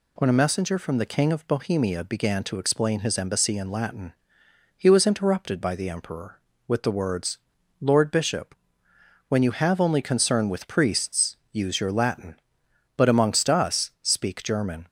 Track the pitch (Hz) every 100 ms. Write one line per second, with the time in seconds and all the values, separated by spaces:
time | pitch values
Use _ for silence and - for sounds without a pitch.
0 | _ - 135 123 151 - 185 190 - 127
1 | 110 - 147 160 - 139 - 165 110 85
2 | 85 107 107 98 92 98 - - 110 107
3 | 110 101 92 101 - 104 95 104 113 113
4 | 87 _ _ _ _ _ _ _ 185 190
5 | 208 208 196 190 - 92 92 90 95 85
6 | - 82 98 - _ _ - 120 117 101
7 | 95 90 - - _ _ _ _ 139 143
8 | 151 165 - 85 - _ _ _ _ _
9 | _ _ _ 131 127 - 160 185 175 151
10 | - 120 - 117 107 90 - - 135 87
11 | - - - - _ 110 95 - 98 104
12 | 120 - 90 76 _ _ _ _ _ -
13 | 123 117 110 - - 160 92 - - _
14 | - - 98 - - 107 101 80 85